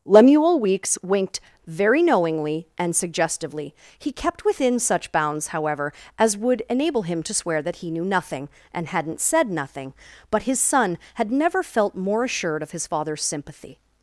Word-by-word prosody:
Lemuel 295 Hz, -, +8 dB
Weeks 195 Hz, -5 st, +1 dB
winked 190 Hz, 0 st, -1 dB, 0.3 s
very 200 Hz, -, +3 dB
knowingly 160 Hz, -, +1 dB
and 170 Hz, -1 st, -2 dB
suggestively. 160 Hz, -4 st, -2 dB, 0.2 s
He 295 Hz, -, -6 dB
kept 340 Hz, +6 st, -4 dB
within 270 Hz, -13 st, +1 dB
such 180 Hz, -, 0 dB
bounds, 150 Hz, -1 st, -1 dB
however, 150 Hz, -2 st, -3 dB, 0.2 s
as 220 Hz, -1 st, +4 dB
would 240 Hz, +2 st, 0 dB
enable 255 Hz, 0 st, 0 dB
him 170 Hz, -1 st, -4 dB
to 215 Hz, -, -6 dB
swear 165 Hz, -6 st, 0 dB
that 175 Hz, +2 st, -6 dB
he 170 Hz, -3 st, -9 dB
knew 165 Hz, +1 st, -4 dB
nothing 175 Hz, -7 st, -3 dB, 0.2 s
and 175 Hz, -2 st, -6 dB
hadn't 160 Hz, -3 st, -4 dB
said 325 Hz, -6 st, +3 dB
nothing, 140 Hz, -5 st, -7 dB, 0.4 s
but 215 Hz, -1 st, +1 dB
his 260 Hz, +2 st, 0 dB
son 250 Hz, -, +3 dB, 0.2 s
had 230 Hz, -2 st, -2 dB
never 340 Hz, +7 st, +2 dB
felt 215 Hz, -, -1 dB
more 200 Hz, +5 st, -1 dB
assured 165 Hz, -11 st, -2 dB
of 150 Hz, -, -13 dB
his 170 Hz, -3 st, -5 dB
father's 150 Hz, -1 st, -4 dB
sympathy. 155 Hz, -1 st, -6 dB
180 Hz, 165 wpm, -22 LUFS, 160-240 Hz, 0.4 s, Lemuel